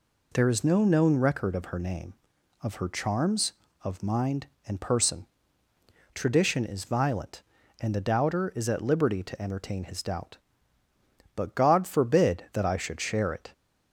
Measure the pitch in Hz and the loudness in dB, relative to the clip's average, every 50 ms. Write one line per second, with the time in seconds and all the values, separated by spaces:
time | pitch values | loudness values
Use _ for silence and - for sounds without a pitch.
0 | _ _ _ _ _ _ _ - 123 127 120 110 - 151 170 208 220 202 165 156 | _ _ _ _ _ _ _ 2 2 4 2 2 2 2 2 4 4 4 6 6
1 | 160 160 151 131 127 139 139 - - 98 90 90 90 - - 90 87 90 92 82 | 6 4 4 4 4 2 0 0 -2 -2 -2 -4 -6 -4 -6 -4 -4 -4 -6 -6
2 | - 92 95 _ _ _ _ _ _ _ _ _ - 113 - - 92 90 - - | -8 -12 -16 _ _ _ _ _ _ _ _ _ -8 -8 -4 -4 -6 -4 -4 -4
3 | - 107 104 113 151 190 214 208 - - _ _ _ _ _ _ - 98 92 - | -2 -2 0 0 0 0 0 0 -2 -4 _ _ _ _ _ _ -8 -8 -6 -4
4 | - 98 110 117 127 135 139 139 135 _ _ _ _ - 104 95 - - 123 120 | -4 -2 0 0 0 0 -2 -4 -6 _ _ _ _ -8 -8 -8 0 0 2 2
5 | - - - - - _ _ _ _ _ _ _ _ _ _ _ _ _ _ _ | 2 0 -2 -4 -14 _ _ _ _ _ _ _ _ _ _ _ _ _ _ _
6 | _ _ _ - - 127 120 156 190 - - 131 113 - 98 98 - - 120 120 | _ _ _ -2 -2 2 2 4 2 2 0 -2 -4 -4 -6 -10 -6 -2 0 0
7 | 135 143 123 95 - - - - _ _ _ _ _ _ _ _ - 117 104 101 | 0 0 0 -4 -6 -10 -16 -20 _ _ _ _ _ _ _ _ -4 -2 -2 0
8 | 98 117 113 117 139 156 165 180 190 - - 123 113 117 110 - 107 120 160 160 | 0 2 2 2 2 0 0 -2 -4 -4 -4 -4 -2 -2 -2 -2 2 0 2 2
9 | 156 120 104 92 92 - - - 101 98 95 95 - - 101 95 90 - 90 - | 2 0 0 -2 -6 -10 -10 -8 -6 -6 -6 -6 -6 -6 -6 -6 -6 -8 -10 -8
10 | - - 92 85 - _ - _ _ _ _ _ _ _ _ _ _ _ _ _ | -6 -6 -6 -6 -8 _ -20 _ _ _ _ _ _ _ _ _ _ _ _ _
11 | _ _ _ _ _ _ _ - 98 90 _ - 131 143 165 190 185 - - 156 | _ _ _ _ _ _ _ -6 -6 -4 _ 4 6 6 6 4 2 0 0 0
12 | 131 117 135 175 180 110 87 - - - - 110 98 90 92 90 - - - - | 2 4 4 4 4 4 2 -2 -8 -6 -4 -2 0 0 -2 -2 -4 -8 -8 -8
13 | - - - 107 107 110 - - _ - _ _ _ _ _ _ _ _ | -6 -4 -2 0 0 0 -2 -6 _ -20 _ _ _ _ _ _ _ _